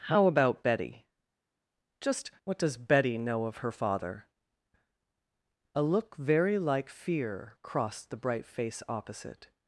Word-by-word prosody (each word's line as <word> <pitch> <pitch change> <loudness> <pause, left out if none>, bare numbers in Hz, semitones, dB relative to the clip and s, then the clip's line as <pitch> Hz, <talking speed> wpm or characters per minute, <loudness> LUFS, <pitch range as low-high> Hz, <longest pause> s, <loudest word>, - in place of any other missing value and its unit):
"How 205 -2 +6
about 145 -9 +5
Betty? 115 - 0 1.0
Just 275 -2 -1
what 190 -1 -4
does 155 -7 +1
Betty 120 -1 +4
know 115 -1 -1
of 110 - -7
her 120 -2 -3
father?" 100 -2 -3 1.5
A 145 - +1
look 205 +9 +1
very 165 +8 +3
like 135 -5 0
fear 130 - -5
crossed - - -4
the - - -8
bright 120 -1 -3
face 115 -2 -6
opposite. - - -9
130 Hz, 130 wpm, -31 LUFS, 115-165 Hz, 1.5 s, How